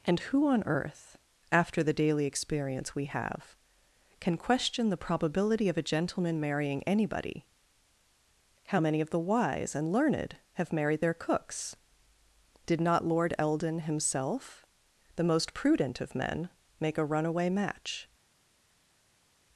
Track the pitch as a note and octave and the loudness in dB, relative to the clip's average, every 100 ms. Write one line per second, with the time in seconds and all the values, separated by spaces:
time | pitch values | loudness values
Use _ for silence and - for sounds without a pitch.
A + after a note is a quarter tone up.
0 | - F3 - C#4 D4 B3 - D3 - - | 2 0 2 2 4 2 2 -2 -2 -10
1 | - - _ _ _ E3 E3+ - D3+ D3+ | -20 -20 _ _ _ 2 2 2 2 2
2 | D3+ D3+ C#3+ - - D3+ C#3 C3 - D3 | 2 2 0 -2 -4 -2 -2 -4 -4 -6
3 | C#3+ C3 A2 - - - _ _ _ _ | -4 -4 -4 -6 -12 -20 _ _ _ _
4 | _ _ - E3 - B3+ - - A3+ F3 | _ _ -2 -2 0 0 0 0 0 0
5 | - E3 D#3+ F#3+ G#3 A3 G3+ E3 D3+ D#3 | -2 0 0 0 0 2 2 0 0 0
6 | F3 - F3 D#3+ D3 D3 C#3+ C#3 - G3+ | 0 0 0 0 0 0 0 -2 0 2
7 | G#3+ - - - _ _ _ _ _ _ | 2 -2 -6 -10 _ _ _ _ _ _
8 | _ _ _ _ _ _ - F#3+ D#3+ D#3 | _ _ _ _ _ _ -2 2 2 2
9 | D3+ E3+ E3+ A#3 F3+ D#2 - C#3+ D#3 G#3 | 0 -2 0 2 2 -2 -4 -2 0 2
10 | D4+ B2+ - - _ - E3+ D#3+ D3 D#3 | 2 2 -2 -10 _ -6 -2 0 2 2
11 | E3 E3 - D4 - - - - _ _ | 0 -2 -2 -2 -2 -10 -10 -14 _ _
12 | _ _ _ _ _ _ - E3 E3+ E3+ | _ _ _ _ _ _ -2 2 4 2
13 | E3 E3 E3+ - D3+ D#3 E3 D#3+ D#3+ D#3 | 2 2 2 0 0 0 0 -4 -2 -2
14 | - C#3 C3+ B3+ - - _ _ _ _ | 0 -2 -2 -4 -8 -20 _ _ _ _
15 | _ - E3+ E3 - - C#4 D#4+ C#3 - | _ 0 2 2 0 0 2 4 2 -2
16 | C3 C3 - - F3 _ _ _ D#3 D#3 | -6 -4 -4 -4 -8 _ _ _ -2 -2
17 | D3+ D3+ E3 E3+ F3+ G3 G3+ - - - | 0 0 0 0 0 0 -2 -4 -8 -10
18 | - _ _ _ _ _ _ _ _ _ | -12 _ _ _ _ _ _ _ _ _
19 | _ _ _ _ _ | _ _ _ _ _